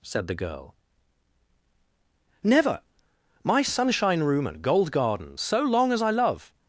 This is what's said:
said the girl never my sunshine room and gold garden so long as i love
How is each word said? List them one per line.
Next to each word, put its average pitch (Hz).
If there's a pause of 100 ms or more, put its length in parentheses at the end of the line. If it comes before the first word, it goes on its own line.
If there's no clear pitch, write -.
said -
the 90
girl 80 (1700)
never 254 (640)
my 240
sunshine 208
room 143
and 78
gold 160
garden 104
so -
long 254
as 226
i 220
love 220 (140)